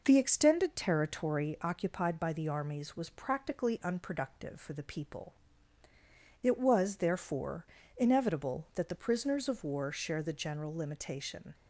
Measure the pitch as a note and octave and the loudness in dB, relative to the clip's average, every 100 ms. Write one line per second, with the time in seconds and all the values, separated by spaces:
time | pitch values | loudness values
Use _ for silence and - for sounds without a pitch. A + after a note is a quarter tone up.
0 | - C4+ C4 - D4+ E4+ F4+ - - D#3 | 8 6 6 6 6 6 2 0 2 2
1 | D3+ - D#3 D3+ D3+ - E3+ F3 F#3 - | 2 -2 -2 0 -2 -2 -4 -2 -6 0
2 | F3 E3 E3 D#3 D#3 D3 D3 D3 D3 - | -2 0 -2 -2 -2 -2 -4 -6 -8 -8
3 | D3 - - C4+ - - A#3+ - F3 F3+ | -10 -8 -4 -2 -2 -2 -2 0 -4 -4
4 | - D3+ C3+ - - B2 - D3 C#3 - | -4 -4 -4 -6 -12 -12 -10 -10 -8 -8
5 | C#3+ - - _ _ _ _ _ - - | -8 -10 -14 _ _ _ _ _ -20 -20
6 | - - - - B3 A#3+ B3+ A3 F#3+ G3 | -20 -20 -20 0 0 4 4 6 4 0
7 | E3+ F3+ - C3+ C3+ D#3+ - - - - | 0 0 -2 -4 -4 -8 -10 -20 -20 0
8 | A#3+ B3+ A#3+ D#3 C#3 C3+ D#3+ - - - | 4 4 4 0 -2 -6 -6 -6 -4 -4
9 | - A#3 C#4 C#4+ B3+ A#3+ D3+ C#3 C#3 D3+ | 0 0 0 -2 -2 -4 -4 -2 -4 -4
10 | - D#3 D#3 D3+ D#3+ D3 D3+ E3 D3 D3+ | -4 -2 -2 -6 -6 -4 -6 -6 -6 -6
11 | - C#3 - E3 - D3+ | -8 -8 -8 -12 -16 -20